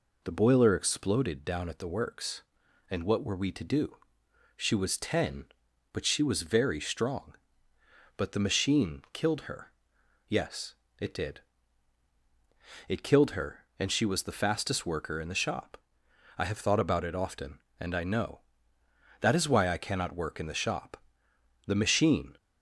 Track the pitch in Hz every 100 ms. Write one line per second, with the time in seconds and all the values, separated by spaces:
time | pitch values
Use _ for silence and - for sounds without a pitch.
0 | _ _ - 87 113 131 117 87 - -
1 | 95 113 135 69 78 87 87 80 90 85
2 | 80 - - - _ _ _ _ _ 90
3 | 85 110 127 92 95 - 82 143 - -
4 | _ _ _ _ _ - - 107 92 -
5 | - 170 107 69 - _ _ _ _ -
6 | - - 147 85 82 110 131 78 - -
7 | 120 127 - - _ _ _ _ _ -
8 | - - 101 101 101 - - 147 92 69
9 | - - 160 156 - - - _ _ _
10 | _ _ _ 101 80 - - _ _ _
11 | - - 73 - _ _ _ _ _ _
12 | _ _ _ _ _ _ - - - 95
13 | - 139 147 90 71 - _ _ 98 -
14 | 113 95 - - 104 107 - 131 85 80
15 | - 80 87 - - 127 - - _ _
16 | _ _ - - - 107 104 104 95 87
17 | 85 90 92 - 69 71 _ _ 87 87
18 | 87 110 101 - _ _ _ _ _ _
19 | _ - 107 156 156 120 92 85 - 95
20 | 90 87 80 - 82 73 - 92 - -
21 | _ _ _ _ _ _ - 101 107 -
22 | 160 98 67 - _ _